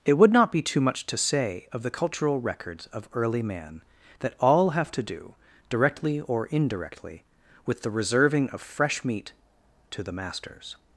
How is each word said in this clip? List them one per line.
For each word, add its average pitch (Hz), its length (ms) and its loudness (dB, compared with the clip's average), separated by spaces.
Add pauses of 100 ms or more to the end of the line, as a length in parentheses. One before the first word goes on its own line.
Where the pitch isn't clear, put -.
It 147 100 4
would 208 200 8
not 240 180 6
be 160 100 0
too - 200 0
much 131 240 0
to - 120 -6
say 110 540 -2
of 117 100 -8
the 123 80 -4
cultural 151 500 -2
records 92 460 -8
of 107 260 -12
early 117 300 0
man 82 400 -8 (380)
that - 200 -4
all 165 300 6
have 156 220 -4
to 131 100 -4
do, 95 320 -10 (360)
directly 147 500 0
or 113 260 -2
indirectly, 92 800 -4 (420)
with - 160 -4
the 117 80 -4
reserving 123 600 4
of - 120 -10
fresh - 420 -2
meat 117 280 -4 (580)
to - 120 -10
the 92 100 -8
masters. - 640 -10 (200)